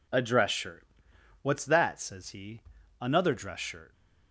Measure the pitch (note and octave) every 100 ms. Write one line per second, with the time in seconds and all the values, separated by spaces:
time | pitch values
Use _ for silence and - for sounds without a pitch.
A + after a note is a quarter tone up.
0 | _ C3 A2+ A#2+ G2+ - F#2+ E2 _ _
1 | _ - - - C3+ C#3 C3 D#3+ B2 D2+
2 | - F#2+ - G2+ G2 A2+ - - - _
3 | B2 D#3+ F3 G#2 G2 E2+ - E2+ D#2+ _
4 | _ _ _